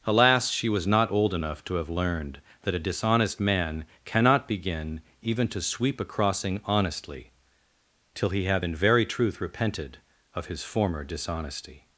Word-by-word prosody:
Alas! 125 +3 +6
she 115 - 0
was 100 -5 0
not 110 +2 +4
old 105 -1 +2
enough 80 -3 -4
to 90 - -5
have 85 -2 -3
learned 85 -5 -3 0.2
that 100 - -1
a 90 - -1
dishonest 110 +5 +1
man 85 -6 0 0.2
cannot 125 +5 +4
begin 80 -6 -5 0.2
even 115 +1 0
to 100 -5 -6
sweep 125 - -1
a - - -3
crossing 100 -1 -1
honestly 100 -5 -2 0.8
till 100 - -1
he 95 0 -2
have 95 -1 +1
in 85 -2 -3
very 110 +7 +5
truth 115 -3 -1
repented 105 - -4 0.4
of - - -6
his - - -7
former 85 -9 -2
dishonesty. 80 -1 -7
95 Hz, 160 wpm, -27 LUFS, 85-110 Hz, 0.8 s, Alas